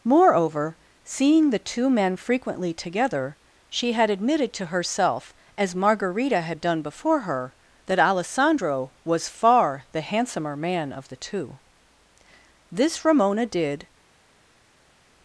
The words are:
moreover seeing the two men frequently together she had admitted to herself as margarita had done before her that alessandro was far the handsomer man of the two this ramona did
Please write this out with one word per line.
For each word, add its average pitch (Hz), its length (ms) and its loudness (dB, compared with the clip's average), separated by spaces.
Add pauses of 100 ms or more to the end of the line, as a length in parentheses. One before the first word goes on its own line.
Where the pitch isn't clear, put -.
moreover 165 720 4 (260)
seeing 302 480 4
the 202 80 0
two 247 300 -2
men 196 260 2
frequently 190 580 -4
together 165 640 -4 (320)
she 240 240 -4
had 226 160 2
admitted 233 440 -2
to 190 140 -8
herself 170 680 -2 (240)
as 185 180 -2
margarita 202 680 0
had 160 180 -8
done 165 220 -2
before 285 400 -2
her 131 320 -6 (320)
that 185 140 0
alessandro 175 920 0 (120)
was 165 260 -2
far 202 640 2
the 160 100 -4
handsomer 165 540 -4
man 160 360 -4
of 135 180 -14
the 131 60 -12
two 135 440 -10 (1120)
this 254 340 -2
ramona 233 400 4
did 160 420 -4 (1400)